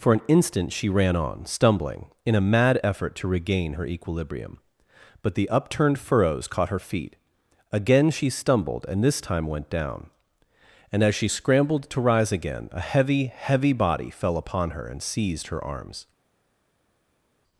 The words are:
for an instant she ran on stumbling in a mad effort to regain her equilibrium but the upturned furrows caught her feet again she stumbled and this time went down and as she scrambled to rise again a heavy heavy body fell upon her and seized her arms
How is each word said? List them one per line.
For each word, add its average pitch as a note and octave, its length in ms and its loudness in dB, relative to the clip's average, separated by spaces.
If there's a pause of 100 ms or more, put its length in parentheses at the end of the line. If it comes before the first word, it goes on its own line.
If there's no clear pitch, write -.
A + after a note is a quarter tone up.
for A#2+ 120 4
an A2 140 2
instant D3 460 4
she - 160 -2
ran F#2 260 4
on B1+ 300 -4
stumbling D#2 640 2 (160)
in A#2 80 2
a G#2 80 4
mad A#2 420 4
effort F#2+ 340 -2
to - 100 -6
regain F2+ 460 0
her D#2 140 -6
equilibrium D2+ 720 -8 (640)
but G2+ 140 -2
the G2+ 140 0
upturned C#3 500 0
furrows E2 480 0
caught F2+ 220 -2
her F#2+ 100 -4
feet - 380 -8 (560)
again B2+ 360 4
she C#3 200 -2
stumbled E2 580 -2
and F#2+ 160 -2
this C#3+ 160 2
time E2 260 -2
went D2+ 220 -6
down C#2+ 420 -6 (800)
and G#2 140 2
as G#2+ 100 4
she G#2+ 140 -2
scrambled C#3+ 640 0
to C3+ 100 -4
rise A2+ 320 2
again C2 400 -6
a - 80 -8
heavy C3+ 460 0
heavy C3+ 480 0
body E2 360 0
fell F2 280 -2
upon E2+ 320 -4
her D2 180 -10
and C2 160 -12
seized F#2 440 -4
her - 140 -8
arms A#1 440 -12 (1500)